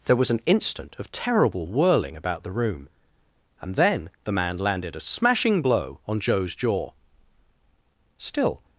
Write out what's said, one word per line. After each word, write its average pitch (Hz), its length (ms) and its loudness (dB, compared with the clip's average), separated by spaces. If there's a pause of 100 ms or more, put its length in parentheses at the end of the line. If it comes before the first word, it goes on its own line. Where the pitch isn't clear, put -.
There 131 100 6
was 123 160 2
an 117 140 0
instant 175 520 0
of - 140 -10
terrible 113 560 0
whirling 110 480 2
about 82 280 -4
the - 80 -8
room, 95 380 -4 (720)
and 92 140 -6
then 151 340 2 (140)
the 107 80 -4
man 90 260 0
landed 95 380 -2
a 80 60 -8
smashing 226 600 2
blow 95 480 0
on 107 140 -2
Joe's 95 340 0
jaw. 95 360 -2 (1300)
Still - 440 -2 (160)